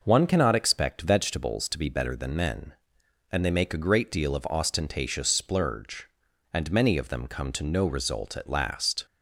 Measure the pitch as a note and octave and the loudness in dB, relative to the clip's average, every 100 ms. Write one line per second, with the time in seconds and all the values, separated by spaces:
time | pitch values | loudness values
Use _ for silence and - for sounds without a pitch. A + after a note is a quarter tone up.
0 | - A#2+ E3+ F3+ B2 A2+ - - C2+ - | 6 4 6 6 6 4 2 0 -2 -2
1 | E2 G2+ - - C2 G#1 - D2 D2 C#2 | 4 4 4 -4 -4 -4 -4 -2 -2 -2
2 | B1 B1 B1+ D#2 E2+ A1+ - - _ _ | -4 -4 -4 0 -2 -2 -10 -18 _ _
3 | _ _ _ F#2 F2+ F2 F#2 D#2+ E2 G#2+ | _ _ _ 0 2 2 0 0 4 2
4 | - E2 D2 C#2+ - D#2+ D#2 - D2+ - | 2 -2 0 -2 -2 -2 0 -2 -4 -4
5 | C2 - C2+ - - F#2+ D2+ A1 - - | -4 -2 0 -2 0 0 0 -4 -10 -14
6 | - _ _ _ _ E2+ D#2 G#2 B2+ D#2 | -16 _ _ _ _ -4 0 2 4 2
7 | B1 B1 B1 - C#2 - D2 F2+ F#2+ C#2 | -2 -8 -6 -6 -6 -4 -2 0 0 -2
8 | - A1 G1+ - - C#2+ B1 - - - | -4 -6 -8 -10 -4 -2 -2 -4 -4 -4
9 | - _ | -10 _